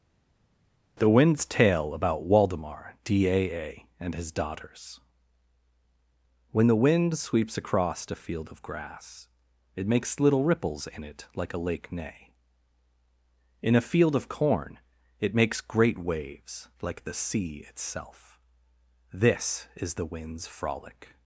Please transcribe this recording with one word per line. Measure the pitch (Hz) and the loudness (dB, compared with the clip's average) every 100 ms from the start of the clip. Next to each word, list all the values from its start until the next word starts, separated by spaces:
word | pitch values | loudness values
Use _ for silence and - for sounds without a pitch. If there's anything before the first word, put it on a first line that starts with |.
| _ _ _ _ _ _ _ _ _ - | _ _ _ _ _ _ _ _ _ 2
THE | 107 | 6
WIND'S | 113 160 151 - | 8 6 4 -2
TALE | - 110 85 76 | 4 4 4 -2
ABOUT | 78 90 78 | -2 -2 -2
WALDEMAR | 80 107 98 82 76 73 - - | 4 6 6 0 -10 -14 -18 -16
D | - 98 92 | 0 2 4
A | 95 92 85 | 2 0 -4
A | 76 - _ _ | -8 -12 _ _
AND | 87 82 | -8 -6
HIS | 82 | -6
DAUGHTERS | - 78 76 - - - - _ _ _ _ _ _ _ _ _ _ _ _ _ _ _ | -6 -6 -8 -14 -18 -20 -20 _ _ _ _ _ _ _ _ _ _ _ _ _ _ _
WHEN | 110 117 | 4 4
the | |
wind | 110 135 170 170 160 | 6 4 4 2 -2
sweeps | - 117 110 - | 0 0 0 -6
across | - 98 87 73 - | -2 0 0 -4 -10
a | 98 | -10
field | - 82 78 | -8 -8 -8
of | - | -14
grass | - 80 76 76 - - - _ _ _ _ - | -12 -12 -12 -16 -18 -20 -20 _ _ _ _ -6
it | 98 | 0
makes | 120 - - | 0 0 2
little | 143 139 | 4 4
ripples | 147 170 85 73 - | 2 0 -2 -6 -12
in | - | -12
it | 73 - - | -14 -16 -12
like | - 87 | -8 -6
a | 90 | -4
lake; | 87 82 - | -4 -4 -6
neigh | 90 73 - _ _ _ _ _ _ _ _ _ _ _ _ _ _ | -10 -10 -14 _ _ _ _ _ _ _ _ _ _ _ _ _ _
in | 110 | 2
a | 120 | 2
field | - 170 165 | 4 2 4
of | 139 - | 2 -4
corn | - 151 95 71 - _ _ _ _ | -2 0 0 -4 -18 _ _ _ _
it | 104 | -2
makes | 113 113 - | 2 2 0
great | - 110 117 92 | -4 2 2 2
waves | 87 80 69 69 - - - _ | -4 -4 -6 -16 -16 -18 -18 _
like | 87 85 | -8 -8
the | - | -10
sea | - - 113 85 73 - | -8 -4 -4 -4 -10 -14
itself; | - - - - - - _ _ _ _ _ _ _ _ | -12 -10 -10 -14 -20 -20 _ _ _ _ _ _ _ _
this | 92 113 87 - - - - | 2 2 2 -4 -8 -10 -10
is | 87 | -8
the | - 82 | -6 -6
wind's | 82 80 80 - | -8 -10 -12 -12
frolic. | - 76 67 - _ - _ | -6 -6 -6 -12 _ -20 _